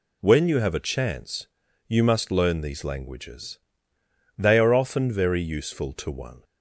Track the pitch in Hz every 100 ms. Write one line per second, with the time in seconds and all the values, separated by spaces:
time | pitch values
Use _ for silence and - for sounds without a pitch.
0 | _ _ 92 131 170 139 104 78 - -
1 | 123 65 53 - - _ _ _ _ 113
2 | 117 113 - 92 90 82 76 67 73 69
3 | 65 64 - 60 - - _ _ _ _
4 | _ _ _ - 104 113 113 123 131 135
5 | 131 101 90 90 82 76 - - 69 -
6 | - 65 62 64 _ _